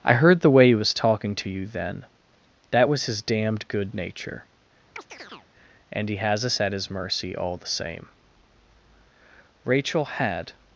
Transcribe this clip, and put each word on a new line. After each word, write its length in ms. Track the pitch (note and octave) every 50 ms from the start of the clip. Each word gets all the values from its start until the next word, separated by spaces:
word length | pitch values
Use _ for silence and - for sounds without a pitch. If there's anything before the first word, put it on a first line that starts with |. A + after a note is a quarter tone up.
| -
I 100 | - B2+
heard 280 | B2 D3+ E3+ F3+ E3+
the 80 | - D#3
way 180 | C3+ C3 B2+
he 80 | B2+ A#2
was 180 | G#2+ G#2+ - -
talking 420 | - - A2+ A2 G#2 - G#2 G2+
to 140 | - - G2+
you 180 | F#2+ F#2+ F#2+ G2+
then; 340 | A2+ F2+ F2 F#2 F#2+ F#2+ - _ _ _ _ _ _ _ _ _ _ _ _ _
that 180 | - A#2+ B2+ B2+
was 160 | D3 C3+ -
his 160 | - A2+ G#2+
damned 440 | - - A2+ A2 A2 A2 A2 G#2 -
good 260 | _ - G#2 G2+ G2 G2+
nature, 520 | F#2+ E2+ F2+ - - - - - - - _ _ _ _ _ _ _ _ _ _ - - _ - C4+ - - A3 C#3 _ _ _ _ _ _ _ _ _ _
and 160 | - G#2 G#2+
he 80 | G#2 G#2+
has 280 | G2 G#2+ G#2+ G#2+ G#2+ B2
us 160 | B2 - -
at 120 | G#2 G2
his 180 | G2+ G2 F#2+ -
mercy 460 | G2 F#2+ F2+ F#2 - - - F2+ F2+
all 220 | F2+ F2 F2+ F2+
the 100 | F2 -
same." 400 | - - - - E2 E2 E2 E2 - _ _ _ _ _ _ _ _ _ _ _ _ _ _ _ _ _ _ _ _ _ _ _ _ - - _ _ _ _ _
Rachel 400 | A#2+ B2+ C#3 C#3 - - E3 C#3+
had 460 | - - - C3+ G#2+ F2 E2+ E2+ - - _ _ _ _